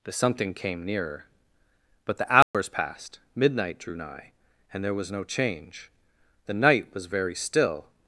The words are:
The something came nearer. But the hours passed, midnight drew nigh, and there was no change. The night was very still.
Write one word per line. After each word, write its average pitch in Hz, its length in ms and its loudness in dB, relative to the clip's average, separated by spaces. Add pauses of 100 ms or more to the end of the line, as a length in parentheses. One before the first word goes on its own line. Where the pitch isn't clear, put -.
The 104 80 -10
something 117 420 0
came 87 320 -6
nearer. 87 400 -6 (800)
But 104 120 -2
the - 160 -2
hours 127 360 6
passed, - 500 -8 (160)
midnight 117 420 0
drew 87 180 -10
nigh, 78 380 -12 (420)
and 98 100 -6
there 101 120 -2
was 98 160 -6
no 101 140 -6
change. 92 680 -4 (560)
The 104 60 -4
night 120 420 4
was 92 120 -8
very 92 280 0
still. 87 540 0 (180)